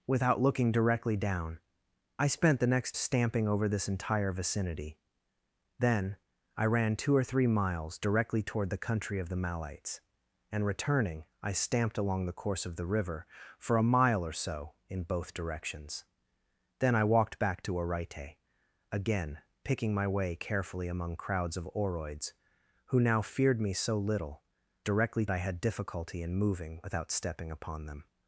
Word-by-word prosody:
"Without 125 Hz, -1 st, +3 dB
looking 130 Hz, -3 st, +4 dB
directly 115 Hz, 0 st, +3 dB
down, 90 Hz, -5 st, -2 dB, 0.6 s
I 145 Hz, +3 st, +4 dB
spent 150 Hz, -1 st, +5 dB
the 125 Hz, -, +3 dB
next 125 Hz, 0 st, +2 dB
stamping 120 Hz, -3 st, +2 dB
over 105 Hz, 0 st, +2 dB
this 100 Hz, -1 st, 0 dB
entire 100 Hz, 0 st, 0 dB
vicinity. 90 Hz, -4 st, -3 dB, 0.8 s
Then 105 Hz, -5 st, +2 dB, 0.4 s
I 110 Hz, -, +1 dB
ran 110 Hz, -1 st, +3 dB
two 140 Hz, +7 st, +2 dB
or 135 Hz, -2 st, +6 dB
three 130 Hz, +1 st, +3 dB
miles 95 Hz, -7 st, 0 dB
directly 110 Hz, +1 st, +2 dB
toward 100 Hz, -2 st, -2 dB
the 100 Hz, -, -2 dB
country 105 Hz, -2 st, -2 dB
of 90 Hz, -3 st, -4 dB
the 90 Hz, -, -4 dB
Malites, 85 Hz, -5 st, -5 dB, 0.5 s
and 105 Hz, 0 st, -1 dB
returning 100 Hz, -, 0 dB, 0.2 s
I 100 Hz, -, -2 dB
stamped 115 Hz, +3 st, +1 dB
along 95 Hz, -2 st, 0 dB
the 90 Hz, -, -3 dB
course 95 Hz, -1 st, -3 dB
of 85 Hz, -2 st, -8 dB
the 90 Hz, -, -4 dB
river 90 Hz, -5 st, -2 dB, 0.3 s
for 115 Hz, -, +2 dB
a 110 Hz, -, +5 dB
mile 120 Hz, -4 st, +5 dB
or 80 Hz, -, -6 dB
so 75 Hz, -1 st, -4 dB, 0.2 s
in 95 Hz, -1 st, -5 dB
both 85 Hz, 0 st, -4 dB
directions. 80 Hz, -3 st, -6 dB, 0.7 s
Then 130 Hz, -2 st, +4 dB
I 110 Hz, -1 st, +5 dB
walked 110 Hz, 0 st, +4 dB
back 100 Hz, -3 st, 0 dB
to 90 Hz, -3 st, -2 dB
Arite, 85 Hz, -4 st, -5 dB, 0.5 s
again 95 Hz, -7 st, -2 dB, 0.2 s
picking 120 Hz, -6 st, 0 dB
my 100 Hz, 0 st, +1 dB
way 95 Hz, -3 st, -1 dB
carefully 90 Hz, -2 st, -3 dB
among 85 Hz, -1 st, -4 dB
crowds 90 Hz, -3 st, -2 dB
of 85 Hz, -3 st, -6 dB
Oroids, 80 Hz, -7 st, -3 dB, 0.5 s
who 125 Hz, -, +4 dB
now 115 Hz, -2 st, +5 dB
feared 130 Hz, +3 st, +3 dB
me 105 Hz, -3 st, 0 dB
so 110 Hz, +3 st, +1 dB
little 100 Hz, -8 st, -2 dB, 0.4 s
directly 110 Hz, +1 st, +2 dB
I 90 Hz, -, +1 dB
had 90 Hz, -1 st, -3 dB
difficulty 95 Hz, -6 st, -4 dB
in 85 Hz, +1 st, -4 dB
moving 90 Hz, -6 st, -1 dB
without -, -, -5 dB
stepping 80 Hz, -, -2 dB
upon 80 Hz, 0 st, -9 dB
them. 75 Hz, -1 st, -12 dB
100 Hz, 160 wpm, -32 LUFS, 85-115 Hz, 0.8 s, or